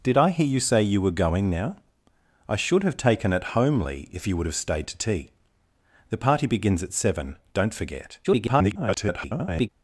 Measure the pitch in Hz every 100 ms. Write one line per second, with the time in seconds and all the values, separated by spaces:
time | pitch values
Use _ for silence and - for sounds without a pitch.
0 | 127 131 165 170 147 135 - 117 104 101
1 | 95 87 82 87 98 85 117 208 _ _
2 | _ _ _ _ - 107 - 180 190 -
3 | 123 110 101 92 - 117 135 139 73 69
4 | - 87 - 87 82 - - 78 73 -
5 | 113 92 - _ _ _ _ _ _ _
6 | _ 110 127 147 131 113 104 90 90 -
7 | 110 82 69 71 _ - 104 - 87 69
8 | - - - 123 - 135 190 202 131 -
9 | 104 - 69 156 95 80 80 _